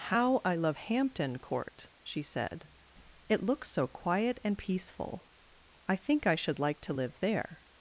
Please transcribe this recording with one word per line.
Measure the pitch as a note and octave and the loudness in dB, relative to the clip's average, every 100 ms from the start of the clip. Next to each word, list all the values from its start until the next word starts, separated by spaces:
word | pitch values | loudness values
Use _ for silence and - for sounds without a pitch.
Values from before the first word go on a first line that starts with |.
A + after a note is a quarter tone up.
'How | - A3 B3 C4 | 2 4 4 4
I | F#3+ | 4
love | E3+ E3 | 2 2
Hampton | D3 - A#3+ C4+ - C#3 B2+ | 0 0 2 2 0 -4 -4
Court!' | - B2 - - - - | -4 -4 -4 -12 -20 -18
she | - D#3 | -8 -6
said. | D3 C3 A2 E3+ - - - - - - - | -4 -4 -4 -6 -14 -20 -20 -20 -20 -20 0
'It | G#3+ | 2
looks | F#3+ C#4+ - | 2 -2 -2
so | - | -2
quiet | B2+ - F3 F#3 A3+ B3 | -2 -2 0 0 0 -2
and | G#3 G3+ | -2 -2
peaceful. | - F#3 - - - - - - - - - - - | -2 -2 -4 -8 -8 -8 -14 -20 -20 -20 -20 -10 -2
I | |
think | F#3+ - D4 | -2 2 2
I | G3+ | 4
should | D#3+ - C#3+ | 2 0 0
like | D3 D3+ | 0 -2
to | - | -4
live | C3+ B2+ - | -2 -2 -2
there. | G3 F#3+ - - - - | 0 0 -2 -10 -20 -20